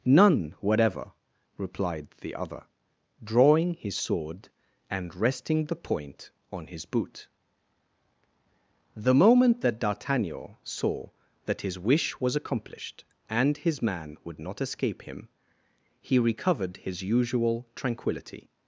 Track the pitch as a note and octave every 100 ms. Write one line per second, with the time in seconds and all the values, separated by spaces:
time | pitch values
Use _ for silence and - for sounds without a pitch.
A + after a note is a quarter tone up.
0 | - D3 G#3 C3 D2+ - G2+ G#2+ A2 D#2+
1 | - _ _ _ _ - G2 - F#2 D#2+
2 | C#2+ _ E2 - E2 D2+ - _ _ _
3 | _ _ G#2+ A2+ C#3 D#3 F3 E3+ G#2 -
4 | - F#2 D#2 - - _ _ _ _ G2
5 | F2+ F2 A#2 C3+ - D#3 D3+ - - E2+
6 | D2 - - _ _ F2+ D#2+ E2+ - A#2+
7 | F#2 - - _ _ _ _ _ _ _
8 | _ _ _ _ _ _ _ _ _ A2
9 | A2 C3 G3+ B3 B3 A#3+ B2+ A2+ G#2+ G2+
10 | - C#3 F2+ C#2 C#2+ - - - A2+ C#2+
11 | - _ _ _ - G#2 G2 F2+ F#2+ D#3+
12 | - - B2+ C#3+ - A#2+ - - - -
13 | - _ _ A2 C3+ D3 E3+ D3+ A2+ F2
14 | D#2 D2+ E2+ D#2 D#2+ G2+ C3 - A#2+ -
15 | - C2+ A#2 _ _ _ _ _ _ _
16 | - B2+ A#2 A2+ F#3+ C#3 F#2 - - F2+
17 | F#2+ A#2+ A#2+ B2 A#2 A#2 B2 - C3 A2+
18 | A2+ D#2 - - _ _